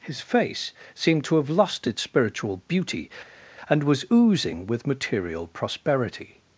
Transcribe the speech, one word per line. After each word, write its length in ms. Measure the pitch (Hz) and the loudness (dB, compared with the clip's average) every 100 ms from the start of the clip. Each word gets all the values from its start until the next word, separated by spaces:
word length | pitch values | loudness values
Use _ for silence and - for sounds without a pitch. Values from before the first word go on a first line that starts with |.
His 160 | - 147 | -10 -12
face 540 | - 240 156 - - _ - | 0 0 0 -4 -12 _ -20
seemed 280 | - - 160 | -2 2 2
to 100 | - | 2
have 120 | 160 139 | 0 2
lost 380 | 165 202 - | 2 2 0
its 160 | - - | -6 -6
spiritual 640 | - 151 110 - 107 92 _ | -2 0 0 -2 -6 -6 _
beauty, 420 | 180 165 80 - - - - - - - | -2 -2 -8 -10 -16 -20 -20 -20 -20 0
and 140 | 151 | 2
was 200 | 143 135 - | 4 0 4
oozing 560 | 233 233 185 87 82 95 | 4 6 4 0 -6 -4
with 200 | 120 143 | -4 -2
material 600 | 135 - 110 87 82 85 | -4 -2 -2 -2 -6 -8
prosperity. 960 | - - - 160 135 117 - - _ _ | -8 -6 -4 0 0 0 -6 -18 _ _